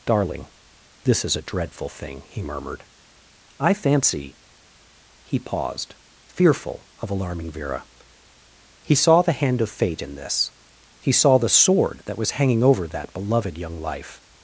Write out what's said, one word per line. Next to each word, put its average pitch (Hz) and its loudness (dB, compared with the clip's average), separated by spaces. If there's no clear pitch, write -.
"Darling, 87 0
this 123 2
is - -2
a 80 -6
dreadful 82 -6
thing," 69 -12
he - -10
murmured. 71 -8
"I 170 4
fancy" 131 0
He - -4
paused, - -6
fearful - 2
of 101 -6
alarming 87 -4
Vera. 71 -6
He - 2
saw 165 6
the 165 0
hand 127 0
of 107 0
fate 85 -2
in 71 -10
this; - -6
he 135 0
saw 131 6
the 117 2
sword - 2
that 101 -6
was 110 -4
hanging 123 2
over 107 4
that 78 -10
beloved 101 -2
young 85 -8
life. 73 -8